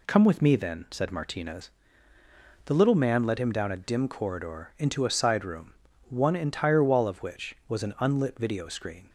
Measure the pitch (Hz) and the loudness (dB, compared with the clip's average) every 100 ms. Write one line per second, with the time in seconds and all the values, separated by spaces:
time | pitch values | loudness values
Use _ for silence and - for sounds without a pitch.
0 | - 202 214 170 147 127 92 85 - - | 4 6 6 6 4 4 0 -8 -12 -6
1 | 92 92 80 95 82 85 - _ _ _ | -4 -4 -8 -10 -10 -12 -16 _ _ _
2 | _ _ _ - - _ - 151 214 196 | _ _ _ -20 -20 _ -2 4 6 4
3 | 123 120 113 117 123 107 101 92 92 120 | 4 2 2 0 -2 -2 -2 -6 -4 -2
4 | 131 - 104 90 85 80 82 - 147 147 | -4 -4 -6 -6 -8 -12 -14 -4 -4 -2
5 | 123 - 120 110 95 82 82 _ _ _ | -2 0 0 0 -4 -10 -14 _ _ _
6 | _ 123 143 180 147 - 151 156 135 127 | _ 0 0 0 -4 -2 2 4 4 4
7 | 110 90 90 - - - _ 113 104 - | 2 -4 -12 -10 -16 -16 _ -4 -4 -2
8 | 131 139 135 - 113 101 85 - 90 87 | 0 0 -2 -4 -4 -4 -8 -12 -12 -14
9 | 92 | -20